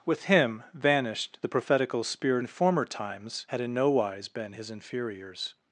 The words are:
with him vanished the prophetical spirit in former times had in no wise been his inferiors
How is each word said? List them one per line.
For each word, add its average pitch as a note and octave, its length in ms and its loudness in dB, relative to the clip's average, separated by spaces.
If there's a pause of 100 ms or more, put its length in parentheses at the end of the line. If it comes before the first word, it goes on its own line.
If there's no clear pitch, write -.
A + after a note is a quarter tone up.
with D#3+ 220 -2
him A#2+ 380 4 (100)
vanished C3+ 680 0
the B2 60 -4
prophetical B2+ 540 2
spirit B2+ 400 0
in B2 80 -2
former F3 380 2
times G#2 640 -10
had B2 100 -2
in A#2+ 120 -2
no C3 160 2
wise G2+ 380 0
been G#2 280 -10
his G#2+ 140 -12
inferiors G#2 840 -8 (160)